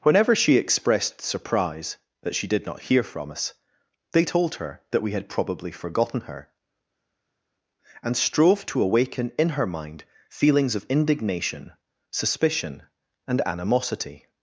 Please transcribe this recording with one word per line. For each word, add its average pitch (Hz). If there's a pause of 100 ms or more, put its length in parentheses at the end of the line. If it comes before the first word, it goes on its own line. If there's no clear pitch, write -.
Whenever 208
she 143
expressed -
surprise 82 (260)
that 85
she -
did 101
not -
hear 127
from 76
us, - (580)
they 123
told 170
her 73 (100)
that 104
we 107
had 101
probably 90
forgotten 110
her, 69 (1500)
and 120
strove 180
to 131
awaken 120
in 165
her 135
mind 78 (240)
feelings 139
of 101
indignation, 113 (380)
suspicion - (440)
and 127
animosity. 87 (160)